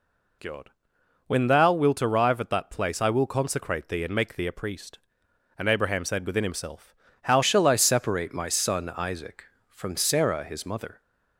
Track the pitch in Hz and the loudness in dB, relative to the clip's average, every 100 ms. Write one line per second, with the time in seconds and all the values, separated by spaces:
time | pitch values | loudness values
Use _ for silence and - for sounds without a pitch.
0 | _ _ _ _ 87 73 - _ _ _ | _ _ _ _ -12 -12 -16 _ _ _
1 | _ _ _ 127 123 139 170 170 143 135 | _ _ _ 0 4 6 6 4 2 2
2 | 120 110 120 120 113 98 - - 95 - | 0 4 2 2 -2 -4 -4 -4 -2 0
3 | 110 117 135 131 135 - - 82 - 87 | 0 2 0 -2 -2 -6 -4 -6 -4 -4
4 | 85 104 113 - 87 - 107 95 - - | -2 -2 -4 -4 -6 -4 -10 -10 -16 -20
5 | _ _ _ _ _ - 101 110 98 95 | _ _ _ _ _ -6 0 2 0 -2
6 | 87 98 90 98 101 85 80 73 - _ | -2 -4 -2 -2 -2 -4 -10 -14 -20 _
7 | _ _ - 131 135 214 156 120 - 123 | _ _ 2 2 4 4 4 4 4 2
8 | - 92 85 87 85 - - 92 85 85 | 0 -2 -4 -6 -4 -2 -2 -2 -4 -6
9 | 90 87 73 - - _ _ - 98 85 | -6 -6 -10 -18 -20 _ _ -10 -8 -2
10 | - 147 143 78 78 78 87 107 - - | 0 2 0 -2 -6 -10 -8 -8 -10 -16
11 | _ _ _ | _ _ _